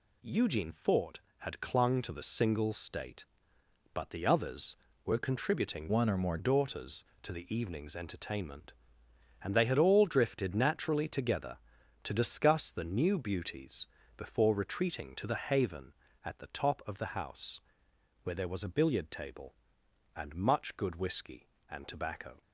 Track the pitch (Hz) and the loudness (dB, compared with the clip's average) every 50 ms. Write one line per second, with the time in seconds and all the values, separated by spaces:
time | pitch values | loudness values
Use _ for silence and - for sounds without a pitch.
0 | _ _ _ _ - 120 131 202 247 214 139 107 85 80 80 - - - 190 120 | _ _ _ _ -10 -2 2 2 4 4 4 2 0 -2 -8 -2 2 4 4 4
1 | 87 78 - - _ _ _ _ - 87 - - - - - 127 123 123 127 127 | 2 0 -10 -16 _ _ _ _ -10 -10 -8 -8 -6 0 2 4 4 4 2 0
2 | 117 - 80 71 - - - - 117 110 110 107 110 110 110 - - - - 78 | -2 -4 -8 -6 -6 -4 0 2 2 2 4 2 0 0 -2 -4 -6 -4 -6 -6
3 | 65 64 - - - _ _ _ _ _ _ _ _ _ _ _ _ _ _ 80 | -8 -8 -12 -18 -20 _ _ _ _ _ _ _ _ _ _ _ _ _ _ -8
4 | 76 - - 85 82 107 160 156 95 69 64 69 - - - _ _ _ _ _ | -6 -6 -6 -2 2 4 4 4 2 -4 -4 -4 -4 -6 -6 _ _ _ _ _
5 | _ 98 110 113 - - 131 - - - 190 151 107 - - 80 78 82 104 117 | _ 0 0 0 2 -2 -2 -2 0 -2 0 0 0 -2 -4 -8 -2 0 2 2
6 | 117 110 98 92 92 90 82 82 95 123 135 139 139 - - 71 64 64 - - | 4 2 2 2 2 0 0 0 2 2 2 2 2 0 -4 -10 -8 -6 -8 -8
7 | - _ _ _ - - 90 87 87 - 107 117 117 90 85 76 73 76 - 85 | -8 _ _ _ -10 -8 -8 -8 -6 -4 -2 -2 -2 -4 -6 -8 -8 -8 -8 -8
8 | 85 80 - - - - 107 104 92 76 69 73 - - - _ _ _ - _ | -8 -8 -8 -10 -6 -4 -4 -4 -4 -6 -8 -12 -16 -20 -20 _ _ _ -20 _
9 | _ _ _ _ _ _ - - - 101 98 117 117 117 131 135 165 185 196 208 | _ _ _ _ _ _ -20 -10 -6 2 4 4 4 6 6 6 6 8 8 8
10 | 208 165 - 135 120 - - - 98 92 87 110 127 147 156 - - - 156 147 | 6 6 6 4 4 4 2 -4 -4 0 2 4 4 2 2 0 -2 0 0 0
11 | 156 156 - 143 127 117 101 80 - 62 - - _ - _ - - _ _ _ | 0 0 -2 -2 0 0 0 0 -2 -8 -12 -12 _ -20 _ -20 -20 _ _ _
12 | _ - 104 104 117 - - - - 151 156 156 - - - - 85 82 90 107 | _ -2 2 2 4 4 2 6 6 4 4 4 0 -4 -4 -4 -4 -2 0 2
13 | 151 185 208 165 113 104 101 90 82 - - 67 67 - - - - _ _ _ | 2 2 2 0 0 0 -2 0 0 -4 -6 -8 -14 -8 -8 -8 -8 _ _ _
14 | - - - - - - - - 110 110 107 98 98 - - - 185 180 - - | -20 -20 -14 -14 -14 -4 2 4 4 6 4 2 -2 -4 -2 -2 0 0 0 -4
15 | - 67 - - - 101 113 - - - 139 139 127 95 85 71 65 65 - _ | -6 -10 -10 -10 -6 -4 -4 -4 -2 0 2 2 2 2 0 -10 -12 -16 -20 _
16 | _ _ _ _ - 82 - _ - - - - - 143 143 - - - 95 - | _ _ _ _ -10 -10 -10 _ -14 -10 -4 0 0 0 0 -2 -8 -10 -8 -6
17 | 110 92 - 101 82 67 - - - - - - _ _ _ _ _ _ _ _ | -8 -6 -4 -6 -6 -6 -8 -10 -8 -8 -8 -10 _ _ _ _ _ _ _ _
18 | _ _ _ _ _ 92 87 87 92 87 92 92 104 95 - 143 160 165 131 92 | _ _ _ _ _ -6 -4 -2 -4 -4 -4 -4 -6 -2 2 2 2 4 2 0
19 | 76 - - - 76 69 - - 69 - _ _ _ _ _ _ _ _ _ _ | -2 -4 -8 -10 -10 -10 -10 -14 -16 -16 _ _ _ _ _ _ _ _ _ _
20 | _ _ _ 82 76 73 76 85 95 120 143 - - - - - 107 92 82 82 | _ _ _ -12 -10 -8 -6 0 2 2 2 2 0 -10 -6 -4 -4 -4 -2 -2
21 | 92 92 - - - - 65 58 _ _ _ _ _ _ 78 71 69 - - 78 | -2 -2 -2 -4 -4 -6 -16 -16 _ _ _ _ _ _ -12 -10 -10 -10 -8 -6
22 | 82 80 76 - - 65 64 - _ _ | -6 -6 -6 -8 -12 -16 -16 -18 _ _